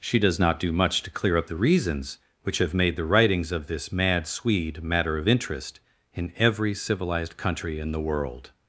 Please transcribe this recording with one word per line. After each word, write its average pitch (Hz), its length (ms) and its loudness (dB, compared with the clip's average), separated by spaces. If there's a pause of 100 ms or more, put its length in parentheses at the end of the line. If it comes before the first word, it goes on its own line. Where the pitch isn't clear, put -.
She - 140 0
does 95 220 4
not 82 200 4
do 82 140 -2
much 87 300 2
to - 80 -10
clear 87 260 0
up 82 120 -2
the 80 100 -8
reasons 98 640 0 (240)
which - 160 -4
have 85 140 2
made 90 220 2
the 85 80 -4
writings 90 480 4
of 78 160 -4
this 80 240 -6
mad 92 340 0
Swede 80 560 -2
matter 82 360 0
of 78 100 0
interest 107 540 -2 (320)
in 85 240 -6
every 107 360 2
civilized 87 640 -4
country 82 440 -2
in 78 120 -4
the 78 80 -4
world. 73 520 -4 (160)